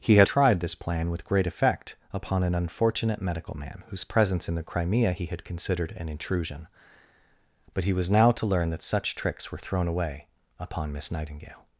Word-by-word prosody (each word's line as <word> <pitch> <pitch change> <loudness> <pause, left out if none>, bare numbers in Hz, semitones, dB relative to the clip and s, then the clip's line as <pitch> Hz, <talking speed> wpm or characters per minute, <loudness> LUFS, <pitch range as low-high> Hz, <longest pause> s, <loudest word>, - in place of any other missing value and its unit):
He 110 - +7
had 100 -1 +10
tried 120 -2 +6
this 85 -1 0
plan 85 0 -3
with 85 +1 -6
great 95 -2 +2
effect - - 0 0.2
upon 95 -1 -1
an 90 0 +1
unfortunate 110 +5 0
medical 85 -4 -5
man 75 -2 -11
whose 95 - -1
presence 95 -6 +2
in 85 - -2
the 85 - -3
Crimea 90 +5 +1
he 90 -1 -5
had 85 0 -8
considered 85 -1 -1
an 80 -1 -7
intrusion; 80 0 -4 1.1
but 95 - -2
he 95 - +2
was 90 0 0
now 110 +3 +7
to 115 - -2
learn 90 -5 +1
that 80 - -4
such - - +2
tricks - - -3
were - - -10
thrown 90 -2 -1
away 85 -2 -4 0.3
upon 75 -1 -6
Miss 75 -1 +1
Nightingale. 75 -2 -9
85 Hz, 195 wpm, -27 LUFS, 80-95 Hz, 1.1 s, had